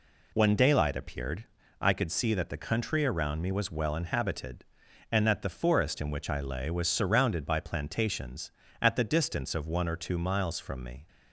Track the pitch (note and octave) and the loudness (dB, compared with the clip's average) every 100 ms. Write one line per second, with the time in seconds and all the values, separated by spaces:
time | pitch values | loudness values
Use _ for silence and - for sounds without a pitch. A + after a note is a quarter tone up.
0 | _ _ _ A2 G#2+ G#2 C3 C#3 D2+ C#2 | _ _ _ 4 6 6 6 6 4 0
1 | - - B1 F2 - _ _ _ G2+ G2 | -6 -6 -4 -4 -8 _ _ _ 0 2
2 | F2 - A#2 G2 E2 - - A2+ A#2 D#3 | -2 0 0 0 -2 -6 -2 -2 0 0
3 | C#3+ E2+ D2+ D#2 F2+ F#2+ G2 D#2 D2+ D#2 | 0 0 0 0 0 -2 -2 -2 -2 -2
4 | F2 A#2+ G#2 D#2+ B1+ B1 - _ _ - | -2 -2 -2 -4 -8 -12 -18 _ _ -20
5 | - A2 A2 G2+ F#2+ - F3 C#3+ D2+ - | -2 2 2 2 -2 0 2 4 2 -2
6 | D2 D2 - D2 C#2 C2 C#2 F2 F2 - | -2 -2 -2 -2 -2 -4 -2 -2 -2 0
7 | F#2 A2+ C3 E2+ C#2+ D#2+ - D2+ D2 - | 2 2 2 0 0 -2 -2 -6 -4 -2
8 | A2 - B1+ C2 - _ - - A#2 - | -2 -2 -8 -10 -14 _ -20 0 0 2
9 | A2+ D#3 - D#2+ C2+ D#2+ D2+ E2+ E2+ E2 | 2 2 0 -4 -2 -4 -2 0 0 -4
10 | - F2 F2 G2 F2+ - - C2 B1 B1+ | -2 -2 0 0 -2 -6 -8 -8 -8 -12
11 | - _ _ | -16 _ _